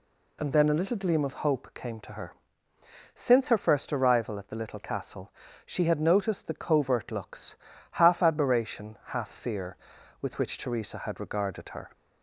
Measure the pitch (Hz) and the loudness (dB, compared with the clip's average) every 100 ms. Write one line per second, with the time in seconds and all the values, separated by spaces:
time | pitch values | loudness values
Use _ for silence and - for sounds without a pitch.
0 | _ _ _ - 147 151 151 151 196 214 | _ _ _ -6 0 4 4 2 0 -2
1 | 185 160 139 - 147 131 - - 120 113 | 0 2 0 0 0 0 -4 -10 -8 -8
2 | - 107 87 - _ _ _ _ - - | -10 -10 -10 -12 _ _ _ _ -20 -20
3 | - - - 254 - 220 - 147 - 143 | -14 -2 6 6 6 2 2 2 2 2
4 | 127 120 110 104 - 113 110 107 - 107 | 4 4 0 -8 -6 -8 -6 -8 -6 -4
5 | - 98 95 - - - - - 165 151 | -4 -8 -12 -18 -20 -20 -6 0 2 2
6 | 156 190 220 202 - 156 - 156 135 120 | 4 4 2 -2 -4 -8 2 2 4 0
7 | - 107 - - - - - - - - | 0 -6 -6 -6 -6 -8 -20 -20 -14 4
8 | 170 170 170 156 139 120 113 - 107 107 | 4 6 2 2 2 2 0 -8 -10 -14
9 | - 123 110 - 123 104 92 - - - | -6 -6 -6 -8 -4 -4 -6 -10 -20 -20
10 | - _ 135 - 123 - - 120 107 104 | -20 _ -6 -2 -2 0 0 -2 -2 -4
11 | - 101 104 104 101 95 - - - - | -6 -6 -4 -2 -2 -4 -10 -10 -12 -18
12 | _ _ | _ _